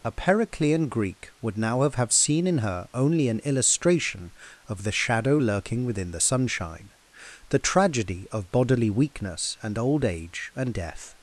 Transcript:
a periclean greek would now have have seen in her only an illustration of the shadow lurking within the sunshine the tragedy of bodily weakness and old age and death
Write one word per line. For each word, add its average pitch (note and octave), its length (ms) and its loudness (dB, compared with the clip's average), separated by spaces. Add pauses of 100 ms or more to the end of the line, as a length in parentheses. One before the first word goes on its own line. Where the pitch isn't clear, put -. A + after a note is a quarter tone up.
a - 80 -4
periclean E3 760 2
greek G#2 420 -4 (100)
would G#2+ 180 -4
now A#2 240 0
have C#3+ 120 2
have B2 160 0
seen D#3+ 360 2
in F3 120 2
her F#2 320 -2
only C#3+ 360 2
an A2 140 0
illustration C3+ 880 2 (360)
of F#2+ 160 -8
the G#2+ 80 -2
shadow A#2+ 460 2
lurking A#2 500 0
within F#2+ 260 -4
the E2 100 -6
sunshine G2+ 720 -2 (560)
the C#3 100 2
tragedy A2+ 720 0
of G2+ 200 -6
bodily B2 380 4
weakness G2+ 720 -2
and G#2+ 160 -4
old C3 280 0
age E2+ 500 -6
and B2+ 180 -4
death - 500 -8